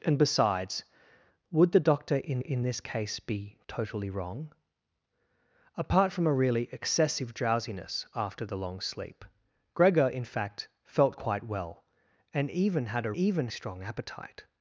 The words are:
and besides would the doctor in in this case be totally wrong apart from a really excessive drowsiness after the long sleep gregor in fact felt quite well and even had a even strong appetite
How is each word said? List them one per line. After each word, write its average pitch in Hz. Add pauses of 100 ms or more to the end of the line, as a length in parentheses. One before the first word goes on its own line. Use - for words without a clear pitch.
and 147
besides 104 (680)
would 175
the 196
doctor 147
in 135
in 123
this 123
case -
be 104 (100)
totally 104
wrong 98 (1200)
apart 185
from 170
a 147
really 123
excessive 135
drowsiness 113
after 107
the 104
long 95
sleep - (500)
gregor 165
in 123
fact - (160)
felt -
quite 104
well 95 (500)
and 143
even 170
had 117
a 107
even 170
strong 95
appetite - (140)